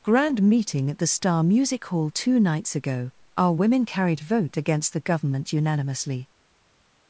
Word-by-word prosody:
Grand 255 +2 +3
meeting 200 - +2
at 145 - -6
the 170 - -1
Star 165 0 +2
Music 250 +8 +2
Hall 160 -4 -2
two 250 +10 +1
nights 165 -6 +1
ago. 130 -3 -5 0.3
Our 180 -1 +3
women 230 +9 +3
carried 185 -8 -1
vote 160 -1 -2
against 155 -1 -1
the 165 - -4
Government 145 -4 -2
unanimously. 140 -4 -3
165 Hz, 150 wpm, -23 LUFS, 150-210 Hz, 0.3 s, Grand